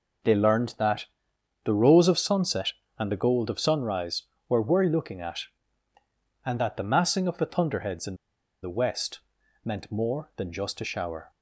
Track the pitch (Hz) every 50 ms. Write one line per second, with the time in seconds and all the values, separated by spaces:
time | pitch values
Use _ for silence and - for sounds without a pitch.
0 | _ _ _ _ _ - 107 101 107 107 107 113 120 117 - - 110 107 104 -
1 | - _ _ _ _ _ _ _ _ _ _ _ _ 110 107 101 113 139 160 175
2 | 170 180 170 - - - 208 190 180 - - 95 95 - - _ _ _ _ -
3 | 110 101 101 95 - 123 123 123 113 107 104 - - 156 156 151 127 110 98 90
4 | 87 87 - - _ _ _ _ _ _ - 117 110 110 165 190 190 175 151 165
5 | 156 - 101 90 85 85 - - - - _ _ _ _ _ _ _ _ _ _
6 | _ _ _ _ _ _ _ _ _ 131 127 117 123 107 - - 98 101 127 160
7 | 180 - - 196 185 185 170 - 160 - - - 170 151 113 95 - 104 90 87
8 | - 101 95 - _ _ _ _ _ _ _ _ - 90 87 107 123 113 - -
9 | - - - - _ _ _ _ _ _ _ _ _ 113 107 92 - - 107 107
10 | 113 117 127 151 151 _ _ - 101 87 87 95 101 95 - - 110 - - 101
11 | 87 87 82 80 - - _ _